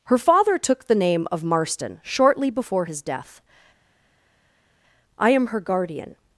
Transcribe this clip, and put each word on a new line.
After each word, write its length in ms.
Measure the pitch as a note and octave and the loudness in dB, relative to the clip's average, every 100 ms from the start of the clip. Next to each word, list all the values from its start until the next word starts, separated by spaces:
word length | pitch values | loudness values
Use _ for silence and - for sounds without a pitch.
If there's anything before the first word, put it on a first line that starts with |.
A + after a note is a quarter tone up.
Her 120 | - B3 | 0 2
father 400 | - F4+ G#4+ F4+ | 4 4 4 0
took 300 | - B3+ - | 0 -4 0
the 80 | |
name 320 | A3 F3+ E3+ E3 | 2 2 0 -2
of 120 | E3+ | -4
Marston 560 | E3 E3 D#3 - A2+ - | -2 0 -2 -6 -10 -12
shortly 460 | - - C4+ - C4+ | -10 2 2 2 -2
before 360 | A#3+ A#3 F#3 | -4 -4 -4
his 200 | F3 D3 | -4 -8
death. 380 | - C3 - - _ _ _ _ _ _ _ _ _ _ _ _ _ _ _ _ _ - | -8 -8 -10 -20 _ _ _ _ _ _ _ _ _ _ _ _ _ _ _ _ _ -2
I 140 | A3+ | 2
am 160 | C4 A#3+ | 2 0
her 140 | A3 | -4
guardian. 540 | E3+ F#3 F3+ C#3+ - - _ | -4 -4 -4 -8 -14 -20 _